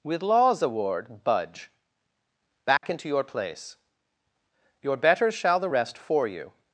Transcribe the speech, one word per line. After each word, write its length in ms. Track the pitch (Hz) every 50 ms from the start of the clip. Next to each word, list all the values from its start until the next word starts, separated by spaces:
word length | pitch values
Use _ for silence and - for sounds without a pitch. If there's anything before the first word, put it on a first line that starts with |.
| _
"With 200 | 151 165 165 185
law's 400 | 202 220 233 247 254 233 151 170
award, 600 | 131 113 110 101 98 92 85 - - 113 101 _
budge! 480 | 123 113 95 85 80 85 - - - _ _ _ _ _ _ _ _ _ _ _ _ _ _ _ _ _ _ _
Back 240 | - 135 143 - -
into 180 | 175 151 -
your 160 | 156 143 139 135
place! 540 | - - 120 98 87 76 - - - - _ _ _ _ _ _ _ _ _ _ _ _ _ _ _ _ _ _ _ _ _
"Your 160 | - 139 135
betters 380 | 123 151 160 185 - 240 220 220
shall 240 | - - 180 175 185
the 100 | 185
rest 300 | 185 139 127 117 - -
for 280 | - - - 160 147 127
you. 280 | 107 92 82 69 - _ _ _ _